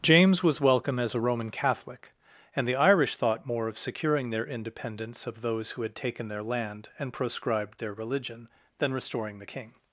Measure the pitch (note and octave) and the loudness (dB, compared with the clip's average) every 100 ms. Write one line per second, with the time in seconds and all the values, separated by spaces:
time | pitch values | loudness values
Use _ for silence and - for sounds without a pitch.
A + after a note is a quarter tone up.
0 | - E3 F#3 F3+ E3+ C#3 C#3 B2+ - B2 | 8 8 8 6 4 4 4 4 2 -2
1 | A#2+ A#2+ A#2+ A#2+ A2 - C#3 B2 - B2+ | 0 0 0 -2 -4 0 0 0 -6 -16
2 | - _ _ - _ - B2 B2+ D#3+ G3 | -20 _ _ -20 _ -2 -2 4 6 6
3 | C3 - A#2+ A2+ C3 A#2 A2+ G#2+ - - | 4 2 0 0 -2 -4 -4 -4 -6 -2
4 | D#3 D3+ B2 A2 C#3 B2 A2 - A#2+ G#2+ | 0 0 0 -4 -4 -6 -8 -8 -10 -8
5 | A2+ A#2+ - A2 A#2 A2+ A2 - A2+ - | -8 -6 -8 -4 -4 -2 -4 -4 -6 -4
6 | B2+ - A2+ G#2 A2 A#2+ G#2+ G#2 G#2+ - | -6 -6 -8 -6 -4 -4 -4 -8 -16 -8
7 | C3+ - B2 - B2 A2 G#2 - A2 G2+ | -8 -4 -2 -2 0 0 -2 -8 -8 -6
8 | A2+ C#3 B2 A#2 A#2 _ _ _ C#3 C3 | -4 -4 -4 -12 -18 _ _ _ -2 0
9 | - A#2+ G#2+ G2+ G2+ C#3 A2+ _ _ | -2 -2 -4 -8 -12 -12 -12 _ _